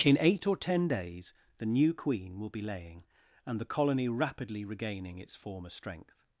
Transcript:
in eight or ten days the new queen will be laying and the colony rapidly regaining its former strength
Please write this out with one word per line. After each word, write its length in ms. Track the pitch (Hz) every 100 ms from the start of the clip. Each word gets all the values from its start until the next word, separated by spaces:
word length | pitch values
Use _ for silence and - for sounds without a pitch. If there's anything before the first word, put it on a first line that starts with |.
in 140 | 147 139
eight 280 | 160 202 202
or 100 | 190
ten 300 | - 175 175
days 440 | 113 87 87 90 _ _ _
the 60 | 110
new 260 | 120 160
queen 460 | 165 151 113 92 95
will 100 | 107
be 120 | 107
laying 420 | 104 95 85 85 - _ _ _
and 160 | - 113
the 40 |
colony 440 | - - 143 131 123
rapidly 560 | 117 143 - 110 104
regaining 540 | 101 104 110 98 92 90
its 160 | -
former 340 | - 107 95 87
strength 560 | - 104 82 - _ _ _